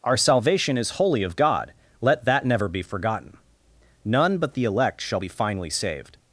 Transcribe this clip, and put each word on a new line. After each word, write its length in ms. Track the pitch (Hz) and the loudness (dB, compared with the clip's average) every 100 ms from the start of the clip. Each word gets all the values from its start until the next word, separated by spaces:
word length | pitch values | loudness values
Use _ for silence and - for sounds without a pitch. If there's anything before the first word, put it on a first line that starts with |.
Our 140 | 120 127 | 0 2
salvation 600 | - 131 123 185 - 127 | 4 4 4 0 0 0
is 120 | 110 | -2
wholly 300 | - 196 131 | 0 0 2
of 140 | 92 | -2
God. 380 | 85 151 90 - - _ _ | 0 0 0 -4 -16 _ _
Let 240 | 123 143 | 0 2
that 180 | - 135 | 2 0
never 240 | 127 117 101 | 2 0 0
be 140 | 92 | -4
forgotten. 560 | - 98 110 107 - - _ _ _ _ _ _ | -6 -4 -4 -4 -10 -20 _ _ _ _ _ _
None 360 | 107 127 170 190 | 0 2 2 0
but 160 | 151 | -2
the 80 | - | -2
elect 360 | 117 98 123 - | -2 2 0 -2
shall 200 | - 101 | -6 -4
be 100 | 92 | -6
finally 420 | - 107 98 82 | -4 -2 -2 -6
saved. 480 | - 98 73 - - _ | -4 -4 -6 -12 -20 _